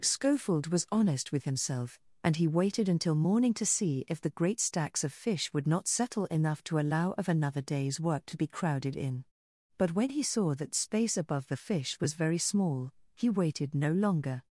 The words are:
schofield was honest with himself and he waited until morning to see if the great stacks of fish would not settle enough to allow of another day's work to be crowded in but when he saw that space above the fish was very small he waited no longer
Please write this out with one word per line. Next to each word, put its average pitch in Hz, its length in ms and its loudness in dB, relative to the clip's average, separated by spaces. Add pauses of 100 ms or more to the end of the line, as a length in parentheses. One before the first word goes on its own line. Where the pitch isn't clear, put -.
schofield 220 680 2
was 175 200 0
honest 202 400 2
with 143 140 -2
himself 127 540 -2 (240)
and 160 140 4
he 170 100 4
waited 185 420 2
until 165 240 2
morning 208 400 4
to 208 140 -2
see 143 400 0
if 127 120 -4
the 156 120 -4
great 175 280 -2
stacks - 440 -2
of 143 100 -4
fish - 400 -4
would 147 140 0
not 160 200 0
settle 226 400 0
enough 156 360 0
to 160 160 0
allow 160 400 0
of 170 100 -2
another 143 320 0
day's 139 380 -2
work 160 260 -2
to - 120 -12
be 156 100 0
crowded 139 480 -2
in 131 300 -4 (520)
but 180 160 2
when 233 180 0
he 285 120 -2
saw 180 320 0
that 143 180 -6
space - 440 0
above 151 300 -2
the 139 100 -4
fish - 420 -4
was 151 140 0
very 165 260 0
small 143 520 0 (220)
he - 160 0
waited 160 460 0
no 143 160 2
longer 160 500 0 (180)